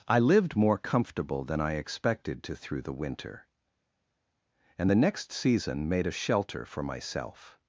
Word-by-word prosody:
I 120 - +5
lived 175 - +6
more 105 0 +5
comfortable 100 - -2
than 80 +3 -2
I 75 0 -1
expected 75 -1 -3
to - - -7
through - - -7
the 70 - -8
winter, 65 -2 -8 1.3
and 95 +3 +2
the 100 - +6
next 195 - +3
season 85 - 0
made 90 +1 +1
a 90 - -1
shelter - - -1
for 75 - -8
myself. 65 -3 -8
90 Hz, 155 wpm, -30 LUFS, 75-115 Hz, 1.3 s, lived